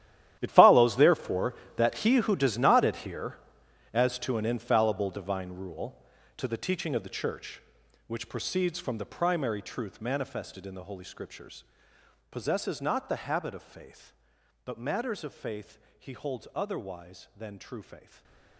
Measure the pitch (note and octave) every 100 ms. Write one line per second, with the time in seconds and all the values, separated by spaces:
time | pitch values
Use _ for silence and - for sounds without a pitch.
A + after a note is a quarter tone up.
0 | _ - _ _ A#2+ - G#3 C#3 A#2+ G#2+
1 | D3+ E3+ - F#2 A2 - - - A#2+ -
2 | A3 B3+ - D3 C3+ G#2+ C#3 A#3+ C3+ -
3 | F#2 E2 G#2+ - - _ _ _ _ A#2+
4 | B2 - - A#2 A2 A#2+ - A#2 A2 G2
5 | G2+ F#2+ F2+ F#2+ F#2 F2+ F#2+ D#2 A#2+ -
6 | _ _ _ - B2 A2+ - F#3 E3 B2+
7 | F#2+ - C3 D#2 - - _ _ _ _
8 | _ A2+ - A#2+ - F#3 F3+ - - A#2
9 | - - F3 F3 C3+ G#2 - - G#2 -
10 | A2+ C#3 B2+ A2+ F#2 - F#2+ F#2+ F2+ F#2+
11 | F2+ - G2 - - - _ _ _ _
12 | _ _ _ B2 G#2+ F#3+ - - C#3 A#3+
13 | - C#3+ C#3 D#3+ D3+ F#2+ - - C#2 -
14 | - _ _ _ _ _ - A#2 B2+ F#3+
15 | B3+ G#3+ D3 - B2+ G#2+ G#2 - _ _
16 | - B2 D3 B2 - D3 G3 E3+ G2 F2
17 | F2 F#2 - G2+ G#2+ G2+ - A#2 - E2
18 | - - _ _ _